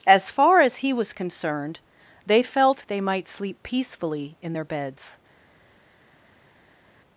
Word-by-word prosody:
As 195 0 +7
far 335 +6 +7
as 255 -4 +3
he 270 +1 -1
was 225 -4 -3
concerned 160 -5 -6 0.5
they 220 +3 +5
felt 265 +2 +2
they 200 -1 -4
might 190 -3 -3
sleep 200 -2 -9
peacefully 165 - -6
in 165 -2 -8
their 160 -1 -6
beds. 140 -4 -9
195 Hz, 125 wpm, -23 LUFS, 160-255 Hz, 0.5 s, As